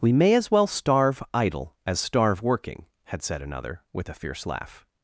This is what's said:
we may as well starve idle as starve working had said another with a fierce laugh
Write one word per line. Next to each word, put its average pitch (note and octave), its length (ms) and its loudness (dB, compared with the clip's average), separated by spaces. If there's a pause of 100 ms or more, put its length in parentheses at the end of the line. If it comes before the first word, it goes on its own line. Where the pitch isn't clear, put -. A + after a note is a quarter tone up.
we A#2+ 100 4
may E3 220 6
as A#3+ 160 2
well G#3 160 4
starve C3+ 560 0 (100)
idle E2+ 440 -2 (100)
as F#2 140 -2
starve G#2+ 420 2
working - 460 -4 (180)
had E2 160 -8
said C#2+ 220 -6
another C2+ 380 -8 (120)
with F2+ 160 -6
a - 60 -10
fierce - 320 -10
laugh - 400 -8 (180)